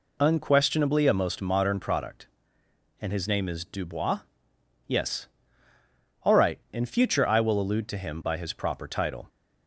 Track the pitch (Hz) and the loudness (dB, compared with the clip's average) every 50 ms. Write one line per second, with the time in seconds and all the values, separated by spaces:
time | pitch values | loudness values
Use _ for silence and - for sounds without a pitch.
0 | _ _ _ _ 143 156 165 151 - - 143 139 139 - - 160 147 139 147 151 | _ _ _ _ 2 2 2 2 2 4 4 4 4 4 2 0 0 2 2 4
1 | 147 135 107 95 95 87 - - 98 92 92 98 98 98 101 98 - - 90 78 | 4 4 4 2 0 -2 -2 -4 -2 0 2 2 2 2 0 -2 -2 -2 -2 -2
2 | 64 52 - _ - _ _ _ _ _ _ _ _ _ _ _ _ _ _ _ | -2 -6 -14 _ -20 _ _ _ _ _ _ _ _ _ _ _ _ _ _ _
3 | 107 95 101 101 92 104 104 101 95 90 85 82 82 _ - 98 92 87 85 80 | -6 -4 -4 -4 -2 0 0 0 0 -2 -4 -6 -8 _ -8 -8 -8 -6 -4 -4
4 | 85 120 190 202 - _ _ _ _ _ _ _ _ _ _ _ _ - 135 98 | -2 -2 -2 -4 -6 _ _ _ _ _ _ _ _ _ _ _ _ -2 -2 -2
5 | - - - - - _ _ _ _ _ _ _ _ _ _ _ _ _ _ _ | -2 -2 -8 -10 -12 _ _ _ _ _ _ _ _ _ _ _ _ _ _ _
6 | _ _ _ _ _ 196 220 175 110 87 78 - _ _ - 117 120 - - 233 | _ _ _ _ _ 4 6 6 4 4 0 -6 _ _ -4 -4 -4 -2 0 0
7 | 247 214 - 143 127 - 107 113 113 110 107 101 98 95 104 110 107 - - 95 | 0 2 2 0 2 2 2 2 2 2 2 0 0 0 -2 -2 -2 -4 -8 -8
8 | 95 82 76 82 - 82 82 82 87 80 - - - 85 73 - 76 71 - - | -6 -6 -8 -6 -4 -4 -4 -4 -6 -10 -8 -6 -4 -4 -4 -4 -8 -8 -4 -2
9 | 90 78 65 58 - - _ _ _ _ _ _ _ | -2 -2 -4 -8 -14 -16 _ _ _ _ _ _ _